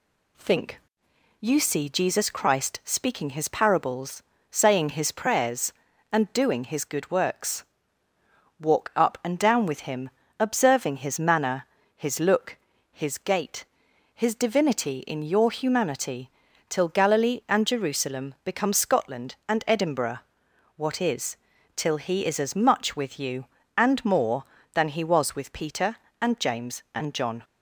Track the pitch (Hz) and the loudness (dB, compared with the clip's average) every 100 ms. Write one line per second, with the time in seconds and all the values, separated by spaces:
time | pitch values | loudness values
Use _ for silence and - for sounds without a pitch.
0 | _ _ _ _ - 175 - - _ _ | _ _ _ _ 0 0 0 -18 _ _
1 | _ _ _ _ 214 285 - 165 143 - | _ _ _ _ 0 2 2 -2 -2 0
2 | 185 208 - - - 135 - - - - | 2 2 0 0 2 2 0 -8 -6 -4
3 | 254 - 147 139 151 - 214 175 131 127 | -4 -4 -8 -6 -8 2 4 4 0 -6
4 | 135 - _ _ _ - 214 196 151 156 | -10 -14 _ _ _ 4 4 6 2 -2
5 | 151 - 254 202 120 120 - _ _ _ | -4 -2 -2 0 -2 -4 -6 _ _ _
6 | _ 220 214 - 262 123 127 151 - 147 | _ 0 2 2 0 0 -4 -6 -4 -8
7 | - 180 151 - - - - _ _ _ | -2 0 0 -2 -8 -8 -10 _ _ _
8 | _ _ _ _ _ _ 156 156 - - | _ _ _ _ _ _ 2 2 0 0
9 | 160 - 175 175 214 240 190 143 - 127 | 0 0 -6 0 2 2 0 -4 -6 -8
10 | 131 _ _ - 214 - 262 262 156 139 | -8 _ _ -4 -4 4 4 4 2 -4
11 | 139 - 160 165 135 131 - _ _ _ | -6 -2 2 2 2 -4 -10 _ _ _
12 | 147 - 170 190 - - _ _ _ - | -6 0 2 2 0 -20 _ _ _ -6
13 | 151 - - 190 147 - - _ _ _ | -6 -4 -2 -2 -2 -14 -18 _ _ _
14 | _ - 233 220 240 269 302 220 147 131 | _ -2 -2 0 2 4 4 2 -2 -6
15 | - 151 151 202 226 - 262 247 185 135 | -6 -6 0 2 2 2 0 2 0 -4
16 | - 127 131 _ _ _ _ - 170 196 | -6 -8 -10 _ _ _ _ 0 2 4
17 | 196 214 233 247 - 208 214 247 175 139 | 4 6 4 -2 0 2 2 0 -2 -2
18 | - 135 139 - - - 202 202 - 262 | -4 -6 -8 -8 -10 -4 0 0 2 0
19 | - 120 127 - - 220 - 226 175 127 | 0 -12 -12 -12 -4 -2 0 0 0 -2
20 | 120 120 _ _ _ _ _ - 151 - | -4 -4 _ _ _ _ _ -6 -6 -2
21 | 180 120 - - _ _ _ - 170 151 | -2 -2 -6 -10 _ _ _ -4 -2 -2
22 | - 185 - 151 139 190 247 220 - - | -2 -2 -2 -2 -2 2 2 2 -2 -6
23 | 139 - 135 127 131 _ _ - 254 262 | -8 -6 -6 -6 -10 _ _ 2 2 2
24 | 214 185 113 127 - _ _ - 156 151 | 2 2 2 -2 -6 _ _ -2 -2 -2
25 | 160 170 139 - 127 - 156 - 185 233 | 2 2 2 -6 -12 -10 -8 -2 -4 -4
26 | _ _ 240 226 139 117 120 - _ - | _ _ -2 0 -2 -2 -8 -12 _ -6
27 | 151 139 123 113 - _ | -6 -2 -4 -4 -12 _